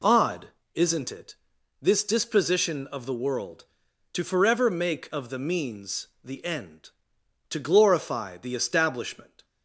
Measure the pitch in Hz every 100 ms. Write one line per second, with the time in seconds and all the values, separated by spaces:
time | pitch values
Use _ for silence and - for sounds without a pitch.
0 | 196 233 131 90 85 _ _ - 165 165
1 | 127 92 - - _ _ _ _ 147 202
2 | - 220 - 214 151 180 - 147 135 139
3 | 123 123 135 127 95 82 _ _ _ _
4 | _ - 170 185 202 233 247 170 175 156
5 | - 151 123 131 143 180 135 104 98 -
6 | - _ 123 139 170 156 87 78 - _
7 | _ _ _ _ _ 156 139 196 214 170
8 | - 123 101 87 123 123 - 170 160 123
9 | 107 - - _ _ _